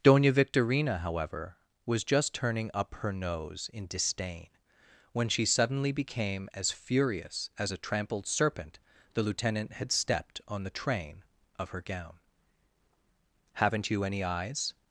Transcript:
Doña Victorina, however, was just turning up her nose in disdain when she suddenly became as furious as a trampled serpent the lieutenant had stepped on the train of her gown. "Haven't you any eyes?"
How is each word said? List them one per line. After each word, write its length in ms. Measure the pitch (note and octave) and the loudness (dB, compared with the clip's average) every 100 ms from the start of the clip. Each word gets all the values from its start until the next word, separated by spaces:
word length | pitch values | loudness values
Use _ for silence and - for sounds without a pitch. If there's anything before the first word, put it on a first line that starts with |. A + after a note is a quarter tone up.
Doña 280 | C#3 C#3 C#3 | 10 10 8
Victorina, 640 | C3 C3+ C#3 A#2 C3+ D3+ F2+ | 6 4 4 2 2 0 -2
however, 580 | E2+ E2 D#2 D#2 D#2+ - _ _ | -2 -2 -4 -6 -10 -14 _ _
was 180 | - A#2 | -2 0
just 300 | - C#3 - | 4 2 2
turning 380 | - A#2+ A2+ A2 | -2 -2 -2 -2
up 220 | G2+ G2+ | -2 -4
her 180 | - G#2 | -4 -6
nose 560 | F#2+ F2+ E2+ D#2 F2+ - | -2 -4 -4 -6 -8 -10
in 140 | A2 | -10
disdain 600 | F#2+ F2 - - F#2 E2+ E2 _ _ _ - - _ | -8 -4 -2 -2 -6 -8 -16 _ _ _ -20 -20 _
when 180 | A#2+ A#2 | -2 0
she 160 | - | 0
suddenly 460 | A2 - A#2+ C#3 C#3 | 2 4 2 2 -2
became 580 | C3+ C#3 - G#2 F#2+ G2 | -2 -4 -4 -4 -4 -8
as 160 | G2 F#2+ | -6 -6
furious 800 | - - B2+ C#3 F#2 D#2 - - - | -6 0 2 2 -2 -6 -8 -8 -4
as 120 | G#2 | -4
a 60 | F#2+ | -4
trampled 480 | - G#2+ G#2 G#2 | -2 -2 -2 -4
serpent 540 | - - D3+ - D#2 - _ - _ | -4 0 0 0 -14 -16 _ -20 _
the 80 | - | -2
lieutenant 520 | G#2+ - A#2 G#2+ G#2+ | 0 0 0 -2 -6
had 180 | - - | -8 -2
stepped 500 | - - G2 - - - | -2 0 -2 -2 -16 -8
on 160 | G#2 | -6
the 60 | F#2+ | -6
train 520 | - - A2+ D2+ E2+ - _ _ - | -4 -2 -2 -4 -14 -20 _ _ -8
of 100 | F#2+ | -8
her 120 | F2+ | -6
gown. 340 | - F#2 D#2+ E2 _ _ _ _ _ _ _ _ _ _ _ _ _ | -6 -8 -8 -18 _ _ _ _ _ _ _ _ _ _ _ _ _
"Haven't 380 | - G#2 G#2+ - | 2 2 2 -2
you 120 | G#2 | -2
any 200 | G2 G2 | -2 -2
eyes?" 500 | F2+ F2 F#2+ D3 - - _ | -2 -4 -4 -6 -8 -10 _